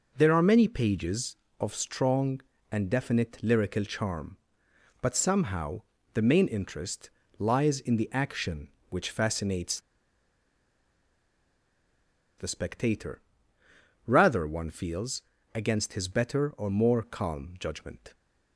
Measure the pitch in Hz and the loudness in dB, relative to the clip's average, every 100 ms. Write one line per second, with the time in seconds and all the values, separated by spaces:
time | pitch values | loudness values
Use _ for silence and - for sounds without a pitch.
0 | _ 127 156 165 180 226 220 - 113 92 | _ 4 6 6 6 6 6 2 0 0
1 | 82 107 - - _ _ 110 - - - | -2 -4 -6 -12 _ _ -6 -4 -8 0
2 | 131 131 135 131 _ _ _ 107 98 123 | 0 2 0 -4 _ _ _ -2 0 -2
3 | - 117 113 - 110 117 101 110 101 - | 2 0 0 -2 2 2 2 -2 -4 -4
4 | 104 82 76 95 _ _ _ _ _ _ | -4 -6 -10 -16 _ _ _ _ _ _
5 | 127 - - 196 139 90 76 98 _ _ | -4 0 2 2 0 -2 -4 -8 _ _
6 | _ 117 110 170 190 107 90 73 90 - | _ 2 4 6 4 0 -6 -8 -8 -10
7 | - _ _ _ 104 127 151 135 127 113 | -14 _ _ _ 0 2 2 0 0 0
8 | 113 131 139 - - 76 73 _ _ 90 | 0 -2 -4 -4 -6 -8 -12 _ _ -8
9 | - - 110 - 101 92 87 - _ _ | -6 -2 -2 0 -2 -4 -4 -8 _ _
10 | _ _ _ _ _ _ _ _ _ _ | _ _ _ _ _ _ _ _ _ _
11 | _ _ _ _ _ _ _ _ _ _ | _ _ _ _ _ _ _ _ _ _
12 | _ _ _ _ 98 - 90 - 120 104 | _ _ _ _ -10 -6 -8 -2 -2 -2
13 | 80 - _ _ _ _ _ _ _ _ | -6 -12 _ _ _ _ _ _ _ _
14 | - 135 190 107 78 82 80 - 87 82 | 2 4 4 2 -4 -4 -6 -6 -6 -6
15 | 123 - _ _ _ 113 110 107 - - | -6 -10 _ _ _ -4 -2 -2 -2 -6
16 | 92 117 120 139 147 - 104 98 117 120 | -4 -2 -2 -2 -4 -4 -2 2 4 2
17 | 110 - 92 73 73 92 80 78 - - | -2 -6 -4 -4 -10 -10 -8 -8 -12 -16
18 | - _ _ _ _ | -20 _ _ _ _